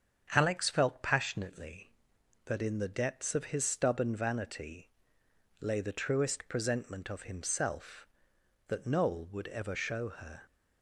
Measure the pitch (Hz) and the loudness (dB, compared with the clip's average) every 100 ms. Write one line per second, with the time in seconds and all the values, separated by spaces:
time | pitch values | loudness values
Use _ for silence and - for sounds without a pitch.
0 | _ _ - - 156 180 - - 131 - | _ _ 2 6 6 4 0 4 4 2
1 | - 139 - - 92 - 78 87 - _ | 2 2 2 -4 -6 -8 -12 -12 -18 _
2 | _ _ _ _ - 107 110 107 98 98 | _ _ _ _ -4 0 0 0 -2 0
3 | 127 - - 147 - 147 - - 131 120 | -2 -2 -2 -2 -2 -2 -2 4 4 4
4 | 117 110 113 120 101 - 78 85 - _ | 2 2 0 0 -4 -6 -10 -12 -16 _
5 | _ _ _ _ _ _ 107 107 101 - | _ _ _ _ _ _ 0 0 0 -4
6 | - 135 139 - - 120 110 120 113 98 | 2 2 2 0 -4 -2 2 0 -2 -8
7 | 95 101 - 90 - - 131 73 - - | -6 -8 -8 -6 -4 0 0 -2 -10 -18
8 | - _ _ _ _ _ - - 120 160 | -20 _ _ _ _ _ -4 -4 2 4
9 | 147 85 85 101 98 113 101 92 - 113 | 4 2 -6 -6 -4 -4 -4 -2 -2 -2
10 | 117 - 82 80 - _ _ _ | -4 -8 -12 -14 -18 _ _ _